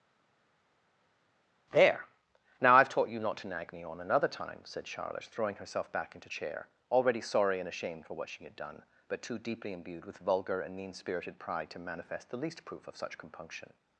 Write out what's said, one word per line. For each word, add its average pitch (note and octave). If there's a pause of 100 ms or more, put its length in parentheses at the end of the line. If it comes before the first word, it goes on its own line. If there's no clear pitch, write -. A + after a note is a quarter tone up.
(1700)
"There! - (520)
now B2+
I've C3
taught A2+
you A2+
not G#2+
to -
nag F2
me E2+
on E2
another A#2+
time," -
said -
Charlotte, E2
throwing G#2
herself -
back F2
into -
chair, - (240)
already B2
sorry G2+
and F2+
ashamed E2+
for -
what D#2+
she -
had D2
done, D2+ (240)
but G2
too A2+
deeply A2+
imbued F2
with G2
vulgar F#2+
and F2
mean F#2+
spirited F2
pride E2
to F#2
manifest E2+
the B2
least E3
proof -
of -
such -
compunction. - (280)